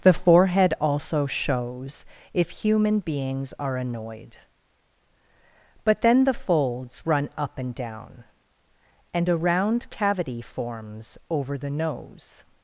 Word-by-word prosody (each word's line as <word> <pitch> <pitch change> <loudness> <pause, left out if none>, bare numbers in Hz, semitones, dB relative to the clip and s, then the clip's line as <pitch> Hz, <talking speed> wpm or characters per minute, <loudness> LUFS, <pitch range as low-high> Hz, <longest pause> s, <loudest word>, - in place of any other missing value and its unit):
The 185 - +9
forehead 180 +1 +6
also 150 0 0
shows 130 0 -3 0.3
if 175 -2 +1
human 215 0 +2
beings 135 -6 -4
are 135 -2 -2
annoyed. 115 -3 -7 1.5
But 215 -1 +3
then 240 +3 +7
the 265 0 +4
folds 130 - -1
run 145 -3 +1
up 145 -3 -5
and 125 -1 -5
down, 115 0 -10 0.9
and 175 0 0
a 175 - +4
round 185 +8 +1
cavity 175 - -1
forms 110 -3 -8
over 140 -3 -2
the 140 +1 -6
nose. 150 -1 -6
145 Hz, 120 wpm, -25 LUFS, 125-180 Hz, 1.5 s, The